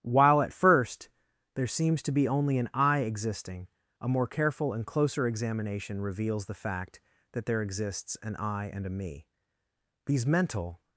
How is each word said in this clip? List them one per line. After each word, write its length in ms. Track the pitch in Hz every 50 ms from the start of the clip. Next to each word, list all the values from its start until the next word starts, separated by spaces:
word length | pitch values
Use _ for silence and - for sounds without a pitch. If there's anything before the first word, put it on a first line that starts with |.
While 400 | - 120 120 131 139 143 147 147
at 120 | 131 - -
first 560 | - - 185 175 139 117 - - - - - _ _ _ _ _ _ _ _ _
there 120 | 135 131
seems 340 | 117 - - 160 160 160 151 -
to 80 | -
be 160 | 135 143 139
only 300 | 113 131 143 143 143 135
an 140 | 127 120 - -
"I" 260 | 127 139 143 147 143
existing, 680 | 123 110 110 104 107 113 101 - - - 92 90 90 - _ _ _ _ _ _
a 80 | -
more 200 | 120 127 127 123
careful 460 | - - - 151 151 143 - 156 139
and 140 | 101 113 113
closer 420 | - - 151 147 139 - 147 127
examination 720 | 120 113 107 120 113 110 110 107 104 101 101 - - 104 98
reveals 460 | 101 101 92 98 110 110 107 107 101
the 80 | - 101
fact 480 | - - 110 95 90 92 - - - _ _ _ _ _ _ -
that 120 | 123 107
there 160 | - 117 110
exists 540 | 107 101 95 101 107 101 95 - - - - -
an 160 | - 110 104
"I" 300 | - 101 107 104 101 101
and 200 | 101 - 101 98
a 40 | 95
"Me." 360 | 95 98 98 87 71 69 - _ _ _ _ _ _ _ _ _ _ _ _ _ _ _ _
These 180 | - 143 131 117
mental 560 | 135 156 180 185 - - 104 85 87 85 _ _ _ _